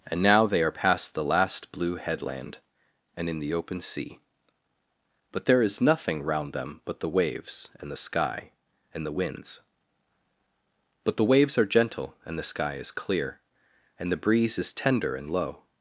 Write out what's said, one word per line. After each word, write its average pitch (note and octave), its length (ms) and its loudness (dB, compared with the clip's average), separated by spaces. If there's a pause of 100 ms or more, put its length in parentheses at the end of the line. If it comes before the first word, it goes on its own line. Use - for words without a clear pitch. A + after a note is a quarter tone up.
And E2+ 140 -2
now G#2 260 8
they G2 140 2
are D#2+ 100 2
past - 420 0
the D#2 100 -4
last E2+ 480 0
blue F2 240 -2
headland, C#2+ 600 -6 (580)
and E2+ 140 -4
in D#2+ 100 -4
the D2 140 -4
open F2 280 -4
sea; - 380 -6 (1120)
but - 140 -6
there B2+ 160 6
is G#2 180 0
nothing B2 440 2
round D2+ 300 -2
them C#2 320 -8
but - 140 -8
the D#2+ 100 -4
waves, D#2 600 -2 (100)
and D2 120 -10
the C#2+ 60 -4
sky, C#2 560 -2 (420)
and D#2+ 120 -6
the D2+ 60 -2
winds. D#2+ 500 -6 (1400)
But - 140 0
the A2+ 80 4
waves C#3 320 4
are A#2 80 6
gentle, A2+ 500 0 (100)
and D#2+ 120 -6
the D#2 60 -4
sky D2 320 -4
is C2 160 -6
clear, D2+ 480 -4 (600)
and F2 120 -2
the F2 60 0
breeze A2+ 400 2
is - 160 -2
tender F#2 420 0
and C#2+ 140 -8
low. D#2+ 300 -2 (220)